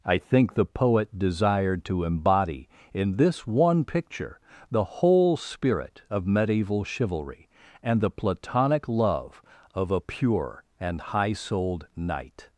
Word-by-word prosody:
I 90 -1 +3
think 130 +5 +3
the - - +3
poet 115 -6 +1
desired 95 -1 +1
to 90 -2 -2
embody 85 -2 +1 0.3
in 95 +1 -1
this 165 +3 +3
one 160 +7 +4
picture 170 +4 -6 0.3
the - - +2
whole 180 -2 +4
spirit - - -3
of 100 -3 -3
medieval 105 0 +1
chivalry 90 - -5 0.4
and 115 -2 +1
the 105 -2 +1
platonic 125 - 0
love 115 -5 -1 0.3
of 95 0 -3
a 95 -2 +1
pure 115 +4 -2 0.2
and 90 -3 -5
high 105 +3 -1
souled 90 -5 -4
knight. 85 0 -7
100 Hz, 135 wpm, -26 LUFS, 90-120 Hz, 0.4 s, one